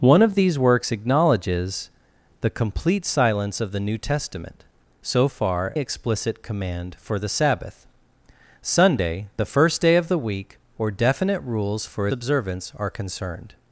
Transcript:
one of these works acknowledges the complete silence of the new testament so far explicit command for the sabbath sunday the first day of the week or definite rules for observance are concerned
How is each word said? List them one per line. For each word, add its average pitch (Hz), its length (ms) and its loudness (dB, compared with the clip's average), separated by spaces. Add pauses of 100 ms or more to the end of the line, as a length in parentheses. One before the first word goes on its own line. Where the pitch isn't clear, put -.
one 143 220 8
of 214 100 4
these 185 240 2
works 123 340 2
acknowledges 107 1000 0 (500)
the 113 80 0
complete 170 560 -2
silence 104 560 0
of 101 100 -4
the 101 80 -4
new 104 200 -4
testament - 640 -6 (400)
so 131 240 2
far 95 500 -2
explicit - 640 -4
command 90 600 -6
for 107 180 -4
the 101 80 -4
sabbath 113 460 0 (880)
sunday 101 640 2 (100)
the 107 80 0
first 156 380 2
day 170 140 6
of 175 120 2
the 180 100 0
week 104 420 -6 (180)
or 107 120 0
definite 135 520 0
rules 110 440 -2
for 101 260 -4
observance 120 680 -4
are 104 140 -4
concerned 92 640 -8 (160)